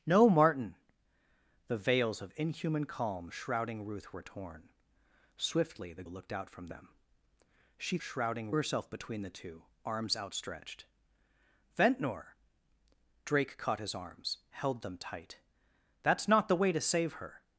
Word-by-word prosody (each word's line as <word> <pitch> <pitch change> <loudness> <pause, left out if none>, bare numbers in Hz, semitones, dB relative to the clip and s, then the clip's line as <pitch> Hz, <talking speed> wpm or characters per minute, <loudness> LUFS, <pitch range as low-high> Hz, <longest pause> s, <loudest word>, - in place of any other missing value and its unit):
No, 210 +7 +10
Martin!" 150 - +5 0.9
the 120 - -1
veils 115 -1 +2
of 95 - -13
inhuman 155 -1 -2
calm 90 -10 -5
shrouding 115 -2 -4
Ruth 105 -2 -9
were - - -11
torn; 85 -6 -13 0.7
swiftly 165 - -1
the 95 - -13
looked 90 +3 -13
out 95 -2 -6
from 90 - -14
them. 85 - -14 0.9
She 180 - -2
shrouding 115 -6 -4
herself 155 -1 0
between 110 -4 -8
the 95 - -7
two, 80 -1 -14 0.2
arms 110 -3 0
outstretched. - - -8 0.9
"Ventnor!" - - +2 0.9
Drake 145 -2 +1
caught 105 - -1
his 105 -2 -4
arms, 90 -4 -6
held 135 -4 -3
them 90 -3 -9
tight; - - -11 0.6
"that's - - +3
not 215 0 +7
the 185 -3 +4
way 195 -1 +4
to 155 - -1
save 165 -3 +2
her!" - - -13
115 Hz, 135 wpm, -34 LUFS, 95-155 Hz, 0.9 s, No